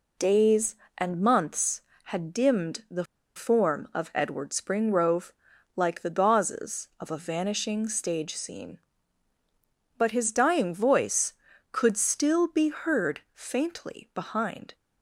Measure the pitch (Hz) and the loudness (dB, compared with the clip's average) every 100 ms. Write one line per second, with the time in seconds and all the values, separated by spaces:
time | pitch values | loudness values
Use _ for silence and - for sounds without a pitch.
0 | _ _ 185 208 220 214 220 - - - | _ _ 2 6 6 4 2 -8 -20 -4
1 | 180 175 208 240 139 - - - _ _ | -4 2 4 4 2 -4 -4 -4 _ _
2 | - 190 160 196 269 220 165 156 _ 175 | -8 -6 -4 2 2 2 -2 -8 _ -8
3 | 170 _ _ - - 233 180 143 - 165 | -8 _ _ -12 2 4 4 0 -4 -6
4 | 160 - 147 143 143 - - 196 226 190 | -4 -4 -2 -4 -6 -8 -4 -2 2 2
5 | 170 170 - _ _ _ _ - 175 170 | 4 2 -4 _ _ _ _ -2 -2 0
6 | 175 165 196 226 160 - - - - _ | -4 2 4 4 2 -6 -10 -10 -12 _
7 | 160 160 170 165 196 208 - 214 220 - | -10 -8 -4 -4 -2 -2 -2 -2 -2 -4
8 | - 165 151 - - - - 170 _ _ | -2 -4 -4 -8 -10 -12 -14 -16 _ _
9 | _ _ _ _ _ _ _ _ _ _ | _ _ _ _ _ _ _ _ _ _
10 | 233 233 220 - 277 349 180 175 247 226 | 0 0 -2 2 2 2 0 0 4 4
11 | 101 - - _ _ - _ - 233 208 | 2 -2 -4 _ _ -20 _ 0 2 2
12 | - - 294 339 339 320 311 294 320 285 | -2 0 2 2 2 2 0 -2 -2 0
13 | 160 147 _ - - - 330 - - - | 0 -4 _ -18 -6 -2 -2 -4 -14 -16
14 | - - 180 214 214 - - _ _ _ | -12 -10 -6 -4 -4 -8 -16 _ _ _